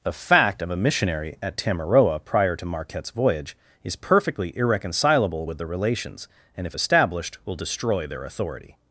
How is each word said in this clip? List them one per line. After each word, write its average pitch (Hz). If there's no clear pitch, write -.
The 90
fact 110
of 85
a 87
missionary 87
at 98
Tamaroa 87
prior 98
to 82
Marquette's 82
voyage, 87
is -
perfectly 143
irreconcilable 101
with 78
the 82
Relations, 92
and 90
if -
established, 90
will 95
destroy 87
their 67
authority. 73